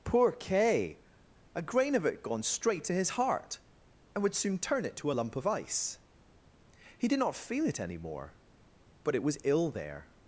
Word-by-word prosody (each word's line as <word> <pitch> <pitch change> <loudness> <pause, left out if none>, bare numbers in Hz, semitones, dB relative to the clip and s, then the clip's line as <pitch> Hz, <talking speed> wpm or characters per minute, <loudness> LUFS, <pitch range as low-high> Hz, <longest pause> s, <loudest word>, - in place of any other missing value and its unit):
Poor 240 +1 +5
Kay! 210 +4 +2 0.5
a 175 - -4
grain 260 - +2
of 245 - +2
it - - 0
gone 115 -1 -3
straight 195 - +1
to 180 - 0
his 185 0 +2
heart, 250 +1 0 0.6
and 205 - -1
would 200 0 +2
soon 200 -1 +1
turn 255 +8 0
it - - -6
to 150 - -1
a - - +3
lump 115 -4 -2
of 135 - -3
ice. 215 - 0 1.0
He 240 - +1
did 275 +2 +3
not 255 - +1
feel 280 +7 -2
it - - -1
any 85 -1 -6
more, 80 -2 -11 0.7
but - - +1
it - - 0
was 145 0 0
ill 155 +3 +3
there. 75 - -10
190 Hz, 195 wpm, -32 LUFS, -, 1.0 s, Poor